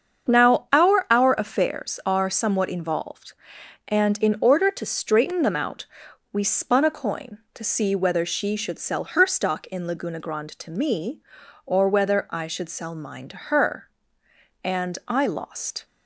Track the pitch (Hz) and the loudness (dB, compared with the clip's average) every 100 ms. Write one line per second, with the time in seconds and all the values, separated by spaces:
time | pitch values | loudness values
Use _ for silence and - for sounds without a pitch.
0 | _ _ - 240 240 247 - 294 359 403 | _ _ 2 6 6 4 4 4 6 4
1 | - 240 262 - 208 - 180 - - - | 4 4 4 2 -2 0 0 -2 -10 -6
2 | - 190 190 - 220 190 185 180 165 151 | 0 0 0 0 0 0 0 -2 -2 -2
3 | - - - _ - - - - - 214 | -4 -14 -20 _ -20 -20 -20 -20 -2 2
4 | 208 208 214 214 233 302 392 392 - - | 2 4 2 4 4 4 4 0 -8 -8
5 | - 214 294 359 254 160 - - - - | 2 2 4 0 0 0 -6 -8 -16 -18
6 | - - _ 208 202 - - 254 302 311 | -20 -20 _ -4 -2 -4 0 2 2 -2
7 | 214 - - 208 _ - 214 - 202 196 | -6 -6 -10 -18 _ -12 -6 -2 0 2
8 | 180 175 170 - 202 208 - 170 - 160 | 0 0 -2 -4 -2 -4 -4 -8 -6 -4
9 | 160 - 381 - 190 156 - 185 175 175 | -2 2 2 2 -2 -2 -6 -8 -6 -6
10 | 170 165 160 151 151 - - 170 311 185 | -6 -8 -8 -8 -8 -14 -10 -4 -2 -2
11 | 180 320 _ - - - - 185 196 202 | -4 -8 _ -20 -20 -20 -2 2 4 2
12 | 196 202 - 165 160 - 170 - 165 165 | 2 0 0 -8 -6 -8 -8 -8 -10 -8
13 | 139 127 127 185 - 294 233 - - _ | -12 -12 -14 -16 0 2 2 -2 -16 _
14 | _ _ _ _ _ _ 180 185 180 175 | _ _ _ _ _ _ -4 -2 -4 -8
15 | - 247 269 151 - - - - - _ | -4 -2 0 -2 -8 -10 -10 -10 -16 _